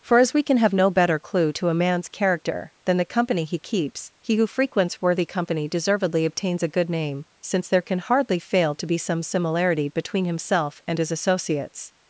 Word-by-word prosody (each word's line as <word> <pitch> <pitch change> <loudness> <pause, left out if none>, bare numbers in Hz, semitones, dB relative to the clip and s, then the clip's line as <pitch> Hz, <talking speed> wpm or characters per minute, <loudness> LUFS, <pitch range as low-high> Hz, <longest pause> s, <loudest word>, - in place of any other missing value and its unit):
For 235 - +4
as 250 0 +6
we 300 - +4
can 275 -3 +3
have 215 -4 +4
no 190 0 +5
better 175 -4 +3
clue 165 -1 0
to 175 +4 -2
a 165 - +2
man's 175 0 +1
character 185 -5 -2
than 180 -1 +2
the 180 - +2
company 235 -4 0
he 165 +2 -4
keeps, 165 - -5
he 225 -2 0
who 225 +1 +4
frequents 215 -8 -1
worthy 180 -1 +2
company 170 -4 -3
deservedly 175 -1 +1
obtains 175 +2 -2
a 170 - +1
good 175 +2 -1
name, 150 -4 -4 0.2
since 185 -2 -3
there 185 -1 +4
can 180 0 -3
hardly 240 -2 +1
fail 170 -3 +1
to 175 - -7
be 170 0 0
some 170 0 -2
similarity 165 -2 0
between 170 +5 -3
himself 165 -2 -2
and 165 0 -2
his 165 0 -1
associates. 165 -3 -2
175 Hz, 205 wpm, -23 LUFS, 165-190 Hz, 0.2 s, as